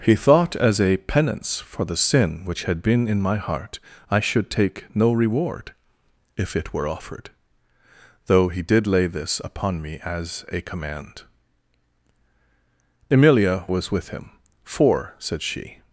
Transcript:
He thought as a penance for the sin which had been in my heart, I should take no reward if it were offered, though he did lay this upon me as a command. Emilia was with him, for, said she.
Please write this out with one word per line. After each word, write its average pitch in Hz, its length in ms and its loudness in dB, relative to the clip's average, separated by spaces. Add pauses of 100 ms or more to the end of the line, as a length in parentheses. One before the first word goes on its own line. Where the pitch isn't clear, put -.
He 110 140 4
thought 160 400 4
as 107 260 2
a 95 160 4
penance - 640 -2
for - 260 -6
the 85 100 -6
sin 85 480 0
which 87 200 -6
had 85 180 -2
been 120 260 2
in 104 160 -2
my 95 140 0
heart, - 460 -8 (280)
I 104 120 2
should - 280 -2
take - 360 -2 (100)
no 113 160 4
reward 117 640 -2 (640)
if - 180 -4
it - 180 -4
were 73 140 -4
offered, - 440 -10 (960)
though 92 200 4
he 87 160 -4
did 107 240 2
lay 92 200 2
this 82 360 -8
upon 90 380 -6
me 78 240 -10
as 85 480 -8
a 90 80 -4
command. 76 600 -12 (1900)
Emilia 117 560 6
was 92 240 -2
with - 180 -4
him, - 220 -14 (320)
for, 95 560 2
said - 220 -6
she. - 380 -10 (140)